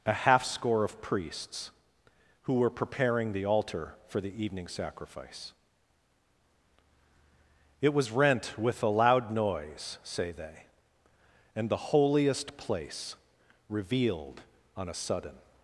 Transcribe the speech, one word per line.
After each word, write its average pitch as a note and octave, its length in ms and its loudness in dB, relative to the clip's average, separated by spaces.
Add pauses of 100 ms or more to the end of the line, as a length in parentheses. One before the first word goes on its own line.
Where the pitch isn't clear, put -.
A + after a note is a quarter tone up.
"A G#2+ 80 2
half C3 300 6
score A2+ 400 0
of - 180 -4
priests - 680 -6 (720)
who C3+ 120 0
were A#2+ 160 4
preparing A#2 640 0
the G2 120 -2
altar G2+ 500 0 (120)
for - 120 -4
the G2 240 -6
evening F#2+ 240 -6
sacrifice. - 880 -10 (2250)
It D3 120 4
was C3+ 180 2
rent C3 460 2
with A2+ 240 0
a A#2 60 2
loud A#2 440 4
noise, F2 720 -4
say F2 280 -6
they, D#2+ 340 -14 (920)
and A2 140 -2
the - 220 -2
Holiest C#3+ 680 2
place - 580 -8 (520)
revealed G2+ 760 -2 (340)
on F#2+ 120 -6
a E2+ 60 -8
sudden. - 440 -6 (260)